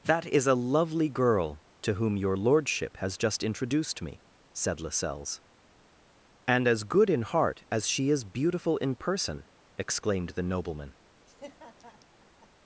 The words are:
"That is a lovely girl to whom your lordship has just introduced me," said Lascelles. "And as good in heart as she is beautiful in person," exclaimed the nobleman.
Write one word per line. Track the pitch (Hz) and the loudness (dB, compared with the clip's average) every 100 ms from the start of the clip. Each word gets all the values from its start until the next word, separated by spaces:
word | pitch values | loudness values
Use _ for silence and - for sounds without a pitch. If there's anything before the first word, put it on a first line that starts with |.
"That | - 165 | 0 -2
is | 165 147 131 | 4 4 4
a | |
lovely | 127 123 147 165 160 156 | 2 4 2 2 0 0
girl | 127 123 104 80 76 _ _ | 2 4 4 0 -4 _ _
to | - | -4
whom | 98 110 101 | 0 0 2
your | 95 | 0
lordship | 95 110 151 143 - - - | 2 4 4 2 -4 -6 -4
has | 95 - | -6 -2
just | 110 - | -2 0
introduced | 110 107 123 147 156 - | -4 -4 -2 -2 -2 -8
me," | 80 - _ _ _ | -10 -12 _ _ _
said | - 104 78 | -6 -4 -4
Lascelles. | 78 - 85 71 71 - _ _ _ _ _ _ _ _ _ _ - | -4 -4 -4 -6 -8 -12 _ _ _ _ _ _ _ _ _ _ 0
"And | 127 123 | 2 4
as | 113 | 2
good | 104 170 214 | 2 4 4
in | 143 | 2
heart | 110 165 117 - - | 2 2 0 -2 -4
as | 110 - | -4 -2
she | - 135 | -2 0
is | 147 | 0
beautiful | 104 117 160 175 170 160 | -2 -2 -2 0 -2 0
in | 135 | -2
person," | 127 - 196 - 71 - _ _ - | -2 -4 -4 -4 -6 -12 _ _ -10
exclaimed | - - 107 98 85 | -6 -2 0 0 -2
the | 85 | -4
nobleman. | 90 90 87 76 71 - _ _ _ _ 285 _ 285 - 233 214 _ _ _ _ 214 _ | -2 -2 -4 -8 -12 -16 _ _ _ _ -20 _ -20 -20 -20 -20 _ _ _ _ -20 _